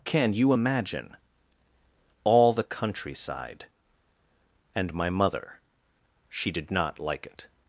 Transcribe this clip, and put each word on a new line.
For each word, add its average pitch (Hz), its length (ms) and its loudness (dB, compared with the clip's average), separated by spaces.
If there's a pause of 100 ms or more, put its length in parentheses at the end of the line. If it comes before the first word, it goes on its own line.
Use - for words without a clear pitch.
Can 123 280 2
you 127 200 4
imagine? 117 640 -2 (1080)
All 117 300 8
the 113 120 -2
countryside! 67 1040 -8 (1080)
And 90 180 -2
my 85 160 -2
mother, 90 520 -2 (680)
she - 220 -4
did 80 200 -6
not 85 280 -2
like 76 280 -6
it. - 200 -18 (220)